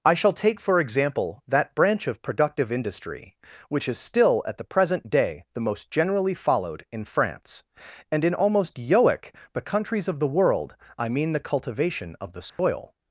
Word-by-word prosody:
I 170 Hz, -, +7 dB
shall 200 Hz, +3 st, +4 dB
take 215 Hz, 0 st, +1 dB
for 185 Hz, -3 st, +3 dB
example 140 Hz, 0 st, -1 dB
that 140 Hz, +2 st, +1 dB
branch 210 Hz, +1 st, +3 dB
of -, -, -5 dB
productive 150 Hz, -5 st, 0 dB
industry 120 Hz, -5 st, -6 dB, 0.3 s
which 145 Hz, -2 st, -1 dB
is 125 Hz, -, -2 dB
still 240 Hz, 0 st, +4 dB
at -, -, -6 dB
the -, -, -9 dB
present 185 Hz, -, +1 dB
day -, -, +1 dB
the 120 Hz, -, -6 dB
most 105 Hz, -2 st, -4 dB
generally 190 Hz, +4 st, +1 dB
followed 175 Hz, -, -1 dB
in 110 Hz, -2 st, -8 dB
France, -, -, -2 dB, 0.5 s
and 155 Hz, +1 st, +1 dB
in 170 Hz, -, +3 dB
almost 200 Hz, -3 st, +1 dB
yoic 125 Hz, -, +3 dB, 0.2 s
the -, -, -4 dB
countries 210 Hz, -1 st, -2 dB
of 185 Hz, -7 st, -3 dB
the 145 Hz, -2 st, 0 dB
world 170 Hz, -, +2 dB, 0.2 s
I 120 Hz, -, -2 dB
mean 150 Hz, +6 st, -1 dB
the 150 Hz, -, -3 dB
cultivation 130 Hz, -, -2 dB
of -, -, -11 dB
the -, -, -12 dB
soil. -, -, -2 dB
155 Hz, 180 wpm, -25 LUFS, 130-190 Hz, 0.5 s, I